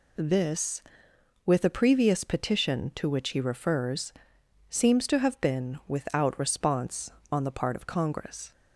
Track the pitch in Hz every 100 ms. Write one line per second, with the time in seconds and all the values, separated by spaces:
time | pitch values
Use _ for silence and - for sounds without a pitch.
0 | _ - 151 190 160 160 - - - -
1 | _ _ _ _ - 175 139 - 240 262
2 | 220 180 - 170 - 208 - 135 143 -
3 | 156 139 - 135 127 120 - 151 123 139
4 | - - _ _ _ _ _ - 233 247
5 | - 285 262 - 151 131 127 143 - 143
6 | - 147 139 - 143 - 151 131 123 -
7 | - - _ 143 139 - 127 - - 185
8 | 156 147 - - - _ _